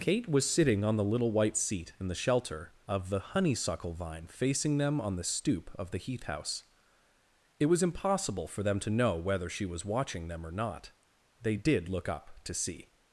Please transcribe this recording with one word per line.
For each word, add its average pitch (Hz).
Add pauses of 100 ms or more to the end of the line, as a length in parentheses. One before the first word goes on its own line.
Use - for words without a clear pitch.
Kate 220
was 139
sitting 117
on 110
the 104
little 117
white 107
seat -
in 95
the 87
shelter 117 (140)
of 95
the 98
honeysuckle 107
vine 80
facing 143
them 143
on 101
the 87
stoop -
of 92
the 95
Heath 123
house. - (960)
It 147
was 170
impossible 170
for -
them 101
to 104
know 110
whether 87
she -
was 87
watching 101
them 82
or 82
not. 98 (480)
They 110
did 98
look 92
up -
to 87
see. - (200)